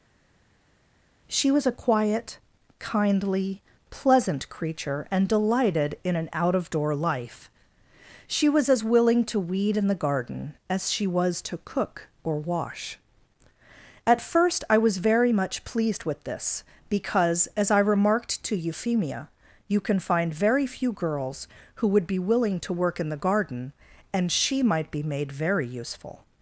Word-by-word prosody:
She 275 - +3
was 285 0 +3
a 255 - +4
quiet, 220 -2 0 0.4
kindly, 195 -2 0 0.3
pleasant 260 - +2
creature, 155 -3 -5
and 195 0 +2
delighted 215 - +2
in 180 -1 -1
an 165 -1 -3
out 175 +3 +1
of 180 -3 -1
door 150 -2 -1
life. 140 -8 -4 0.8
She 300 - +3
was 290 -2 +3
as 255 -4 +4
willing 235 +1 +4
to 220 -1 -2
weed 195 +3 -1
in 205 -2 +1
the 200 - +2
garden 140 -2 -4
as 185 0 -1
she 205 - 0
was 180 -1 0
to - - -7
cook - - -5
or 160 -2 -2
wash. 170 +3 -5 1.1
At 235 0 +6
first 340 +1 +2
I 215 - +7
was 220 -3 +3
very 230 +5 +4
much 190 -4 -1
pleased 225 -3 -2
with - - -5
this, - - -4 0.3
because, 175 -4 +2
as 205 0 +2
I 205 - +6
remarked 210 +3 +2
to 210 - -1
Euphemia, 185 +7 -3 0.4
you 205 0 +1
can 200 0 0
find 170 -2 0
very 240 - +2
few 255 -1 -3
girls 145 -8 -5 0.3
who 225 - -1
would 205 -3 +3
be 190 -1 -2
willing 210 0 +1
to - - -5
work 175 0 -1
in 165 -3 -3
the 155 - -5
garden, 145 -8 -1 0.4
and 180 -3 0
she 270 - +3
might 160 - +1
be 150 -1 -5
made 145 -2 -4
very 155 +1 -1
useful. 120 -1 -11
195 Hz, 155 wpm, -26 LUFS, 165-220 Hz, 1.1 s, I